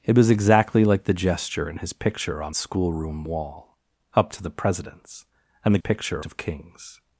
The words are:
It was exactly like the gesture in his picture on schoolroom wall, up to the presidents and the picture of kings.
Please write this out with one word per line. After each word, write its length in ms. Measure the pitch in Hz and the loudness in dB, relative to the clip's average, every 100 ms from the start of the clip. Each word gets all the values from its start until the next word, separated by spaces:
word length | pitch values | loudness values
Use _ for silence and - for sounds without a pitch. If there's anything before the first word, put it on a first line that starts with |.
It 120 | - | 4
was 140 | 120 113 | 6 6
exactly 540 | 107 101 110 110 113 | 6 6 6 4 4
like 200 | 107 98 | 4 4
the 100 | - | 0
gesture 560 | 90 92 85 - - 76 | 0 0 -2 -6 -6 -8
in 80 | 80 | -8
his 160 | - | -10
picture 480 | - - - - 73 | -4 -4 -4 -8 -6
on 140 | 78 | -8
schoolroom 720 | 76 - 98 90 80 80 78 | -8 -6 -2 -2 -2 -6 -8
wall, 520 | 78 82 73 - _ _ _ _ _ | -6 -6 -8 -12 _ _ _ _ _
up 200 | - - | 0 0
to 80 | - | -6
the 80 | 90 | -10
presidents 760 | - 101 87 - - - - _ _ _ _ | -4 -4 -2 -8 -18 -20 -20 _ _ _ _
and 80 | 113 | 0
the 60 | 101 | 2
picture 480 | - - - - | 0 -4 -4 -8
of 120 | 80 - | -8 -10
kings. 640 | - 73 85 _ - - _ | -10 -10 -16 _ -20 -20 _